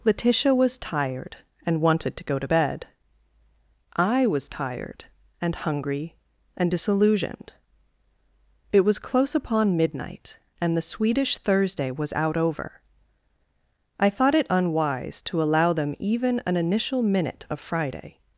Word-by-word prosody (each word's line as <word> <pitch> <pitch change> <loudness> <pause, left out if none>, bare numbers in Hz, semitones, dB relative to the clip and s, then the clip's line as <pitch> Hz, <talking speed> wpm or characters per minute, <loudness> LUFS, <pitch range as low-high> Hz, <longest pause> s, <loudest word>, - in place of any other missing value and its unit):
Letitia 240 +5 +4
was 255 0 +3
tired 140 - -4 0.3
and 165 -2 0
wanted 165 0 +2
to - - -7
go 140 -2 -2
to 135 - -6
bed. 160 0 +1 1.1
I 240 +9 +3
was 145 - -1
tired - - -8 0.3
and 170 0 -1
hungry 145 +1 -4 0.4
and 180 -1 +1
disillusioned. 205 +4 +1 1.2
It 200 - +7
was 210 +2 +3
close 270 +3 0
upon 220 - +1
midnight 160 -4 -3 0.2
and 170 -1 +1
the - - +2
Swedish 230 +10 0
Thursday 195 -9 0
was 150 +3 -5
out 155 +1 -1
over. 165 -1 -2 1.2
I 200 - +5
thought 260 +8 +3
it 310 -3 +3
unwise 160 -7 0
to 165 -3 -1
allow 160 +3 +3
them 145 -3 -3
even 245 +4 0
an 180 - +1
initial 220 +9 0
minute 190 - -1
of 150 - -4
Friday. 155 -5 -6
175 Hz, 135 wpm, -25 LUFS, 155-220 Hz, 1.2 s, It